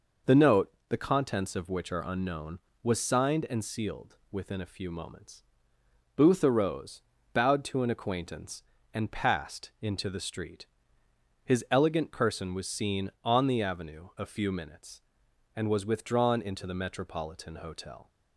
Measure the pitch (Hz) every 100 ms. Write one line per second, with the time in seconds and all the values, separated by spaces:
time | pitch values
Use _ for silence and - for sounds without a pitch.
0 | _ _ - 135 151 101 - _ _ 117
1 | - 139 131 98 95 98 85 92 87 87
2 | 80 92 92 80 78 87 _ _ 117 113
3 | - 127 135 160 - 120 - - 104 64
4 | - _ _ 98 90 98 87 - 92 85
5 | 80 - - - _ _ _ _ _ _
6 | _ - 156 185 143 117 95 69 - -
7 | _ _ _ 120 127 143 131 135 120 113
8 | - 90 82 82 87 - _ _ _ 113
9 | 110 - 131 90 73 - - _ 107 98
10 | 104 92 - - 80 87 - _ _ _
11 | _ _ _ _ - 123 - 131 160 156
12 | 101 - 113 - 95 92 92 - 104 98
13 | 98 _ 117 123 135 123 98 87 80 78
14 | 92 - 101 - 101 92 76 76 - -
15 | _ _ _ _ _ - 107 104 98 110
16 | - 120 120 120 98 95 92 90 92 -
17 | 92 85 78 78 - 80 82 78 - 60
18 | - _ _